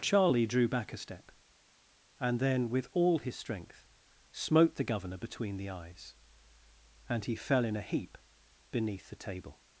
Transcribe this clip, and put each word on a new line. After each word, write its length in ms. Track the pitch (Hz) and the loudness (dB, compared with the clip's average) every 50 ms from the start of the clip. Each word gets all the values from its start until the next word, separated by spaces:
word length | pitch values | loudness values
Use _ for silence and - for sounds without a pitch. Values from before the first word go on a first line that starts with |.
Charlie 460 | - - 202 202 190 175 131 120 117 | 0 4 4 6 6 6 6 4 2
drew 200 | 110 123 127 120 | 2 4 2 4
back 260 | 110 - 123 107 - - | 4 2 -2 -4 -6 -10
a 40 | |
step; 340 | 104 - - 92 90 - - - - _ _ _ _ _ _ _ _ _ _ _ _ _ _ _ _ | -10 -10 -12 -14 -14 -16 -20 -20 -20 _ _ _ _ _ _ _ _ _ _ _ _ _ _ _ _
and 200 | 131 123 123 117 | -2 0 0 2
then, 300 | 131 135 131 127 123 113 | 2 2 2 0 0 0
with 200 | 120 131 123 - | 0 -2 -2 0
all 280 | - 175 175 180 170 151 | 0 2 4 4 4 2
his 160 | - 123 - | 0 -4 -8
strength, 500 | - - - 110 90 87 - - - - - - _ _ _ _ _ _ _ | -8 -6 -6 -6 -6 -8 -12 -18 -20 -20 -20 -20 _ _ _ _ _ _ _
smote 440 | - - - - 156 160 170 160 - | -12 -10 -2 4 6 6 6 6 4
the 80 | - 123 | -2 -2
governor 340 | 107 117 101 92 92 92 | -2 -2 -4 -4 -6 -8
between 400 | 90 - 107 - - 117 101 98 | -8 -8 -10 -6 -6 -4 -4 -4
the 120 | 95 98 98 | -6 -6 -6
eyes, 460 | 95 90 82 85 87 - - - - - - - - - - - - - - - - - - - - - - | -8 -8 -10 -14 -16 -18 -20 -20 -20 -20 -20 -20 -20 -20 -20 -20 -20 -20 -20 -20 -20 -20 -20 -20 -20 -20 -6
and 180 | - 120 113 101 | -4 -4 -4 -2
he 100 | - 113 | -4 -6
fell 300 | 104 - - 143 127 120 | -6 0 2 2 2 2
in 100 | 110 107 | 0 -2
a 60 | 107 | -4
heap 360 | 101 - - 131 92 - - - _ _ _ _ _ _ _ _ _ _ | -4 -4 -4 -4 -4 -6 -16 -20 _ _ _ _ _ _ _ _ _ _
beneath 400 | - 120 113 110 101 92 - - | -4 -2 -2 -2 -4 -6 -10 -14
the 40 | - | -16
table. 460 | - - 107 92 92 - - 78 _ _ _ _ _ | -10 -8 -8 -8 -8 -10 -12 -18 _ _ _ _ _